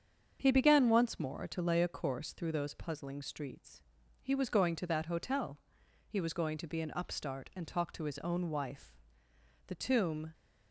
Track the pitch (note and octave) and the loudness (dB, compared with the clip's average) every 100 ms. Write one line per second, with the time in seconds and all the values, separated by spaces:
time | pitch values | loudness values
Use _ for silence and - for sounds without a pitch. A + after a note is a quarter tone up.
0 | _ _ _ - C4+ C4 D4 D4 B3 A3+ | _ _ _ 2 4 6 8 6 8 6
1 | A#3+ - C3+ D3 F3 - E3+ E3+ F3 - | 4 -2 -6 -4 -6 -2 2 2 2 0
2 | D3+ B2+ - - E3 D3+ C#3+ - - D#3 | -2 -2 -6 -6 -2 -2 -4 -6 -8 -6
3 | C#3 C#3+ C#3+ - C#3+ - - - _ _ | -6 -8 -8 -8 -8 -8 -18 -20 _ _
4 | _ _ - C4+ C4 G#3 F3 E3 E3 D#3+ | _ _ -2 0 2 4 4 0 -2 -2
5 | D#3+ E3+ - C4+ D3 C#3+ _ _ _ _ | -2 -4 -2 -2 -2 -8 _ _ _ _
6 | _ G#3 E3 - D#3 D#3 D#3 E3 D#3 - | _ -2 -2 0 -2 -2 -4 -4 -4 -6
7 | - - D3 C3+ - F#3 E3 - E3+ - | -6 -6 -6 -6 -8 -10 -4 -2 -2 -2
8 | D3+ - F3 F3 F3 D3+ C3 C#3 - - | -4 -4 -2 -2 0 -2 -4 -8 -18 -20
9 | - _ _ _ - _ - F3+ - B3+ | -20 _ _ _ -20 _ -10 -8 2 4
10 | F3 D#3 D#3+ - _ _ _ | 4 0 -6 -12 _ _ _